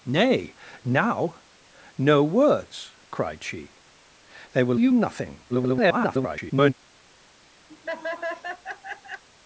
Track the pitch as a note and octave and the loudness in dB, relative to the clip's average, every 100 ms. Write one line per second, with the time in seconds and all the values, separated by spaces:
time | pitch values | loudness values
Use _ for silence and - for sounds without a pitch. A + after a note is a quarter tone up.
0 | - D3 B3+ D#3 F2 - - - B2 C3 | -2 0 2 0 -2 -18 -20 -10 -2 0
1 | G#3+ G2+ D#3+ - _ _ _ - - - | 0 -2 -4 -6 _ _ _ -20 -16 -2
2 | C3+ D3 D3+ G3+ D4 A#2 F2+ - - - | 4 4 4 2 2 2 -4 -18 -18 -20
3 | _ - F2 D#2 - E2+ C#2+ _ _ _ | _ -8 -6 -8 -12 -12 -14 _ _ _
4 | _ _ _ - - C3+ B2 D#3+ B3+ B3 | _ _ _ -20 -4 0 2 4 4 4
5 | G3 - D2+ C#2+ _ B2 B2+ B2+ G3 A#3+ | 0 -4 -10 -12 _ -2 0 2 2 2
6 | A3+ C3+ C3 - - C3+ C#3+ - _ _ | -2 -2 -4 -8 -4 2 2 2 _ _
7 | _ _ _ _ _ _ _ D#4 - D#4+ | _ _ _ _ _ _ _ -16 -12 -10
8 | D#4+ E4 E4+ E4+ F4 F4+ - G4 G5 G5+ | -10 -10 -10 -10 -14 -14 -16 -16 -16 -18
9 | G5 G5 _ _ | -16 -20 _ _